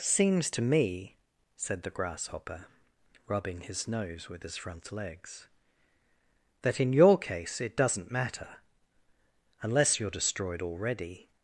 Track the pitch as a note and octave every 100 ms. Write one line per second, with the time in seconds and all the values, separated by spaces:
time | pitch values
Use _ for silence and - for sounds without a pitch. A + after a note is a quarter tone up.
0 | - - G3 F#3+ D3+ - A#2+ D#3 A2 F2+
1 | G2 _ _ _ _ _ - F#2+ F2 -
2 | F2+ D#2+ - D#2+ - E2 - _ _ _
3 | _ _ - G#2 G2 F2 - F#2+ - A2+
4 | F#2+ E2 - F2 E2 - - E2+ - G#2
5 | F#2+ D#2 - - - _ _ _ _ _
6 | _ _ _ _ _ _ B2+ - B2+ C3+
7 | F#3 F#3 - F2+ E2+ - A#2 - B2+ -
8 | F2 B2+ B2+ - - - _ _ _ _
9 | _ _ _ _ _ _ A2 C3 C#3+ -
10 | G#2 - - - F#2+ E2+ F2 E2+ A2+ A#2+
11 | E2+ F#2 - _